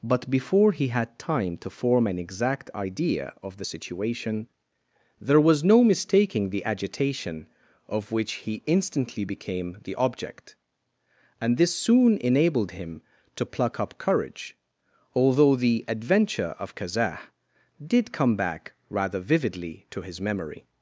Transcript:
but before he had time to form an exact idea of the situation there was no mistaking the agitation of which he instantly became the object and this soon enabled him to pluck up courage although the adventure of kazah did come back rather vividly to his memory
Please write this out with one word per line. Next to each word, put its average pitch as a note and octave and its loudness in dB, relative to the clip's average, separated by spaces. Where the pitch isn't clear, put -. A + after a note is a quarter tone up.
but B2 0
before F#3+ 4
he C#3+ -2
had A#2+ -4
time G2 -2
to - -10
form A#2+ 2
an F#2 -2
exact F#2+ -6
idea F#2+ -4
of G2 -10
the G2 -8
situation A2 -6
there D3 4
was D#3 4
no A3+ 6
mistaking F#3+ 2
the G2 -4
agitation G2+ -4
of G#2+ -4
which A2 -2
he - -8
instantly C#3 -2
became F#2 -6
the G2 -8
object - -4
and A#2+ 0
this E3 2
soon A#3 4
enabled C3 2
him E2 -10
to A#2 -4
pluck - -2
up - -4
courage - -2
although C3+ 6
the A#2+ 2
adventure A#2 0
of - -8
kazah F#2+ -2
did A#3 2
come A#2+ 2
back F2 -6
rather G2 -2
vividly F#2 -2
to F#2+ -8
his F2 -12
memory F#2+ -6